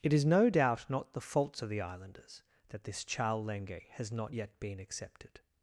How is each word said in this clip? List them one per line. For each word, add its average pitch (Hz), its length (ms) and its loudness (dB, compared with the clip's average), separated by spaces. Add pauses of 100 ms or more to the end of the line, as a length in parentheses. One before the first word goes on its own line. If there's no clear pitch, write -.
It 151 100 4
is 147 120 6
no 190 240 8
doubt 135 400 2
not - 240 -4
the - 80 -6
faults - 400 -2
of 113 80 -6
the 104 120 -2
Islanders 92 640 -12 (260)
that - 160 -12
this - 200 -10
chal 110 380 -2
lenge 101 480 -6
has 110 200 -8
not 113 240 -6
yet 107 260 -8
been 101 200 -8
accepted. - 640 -14 (220)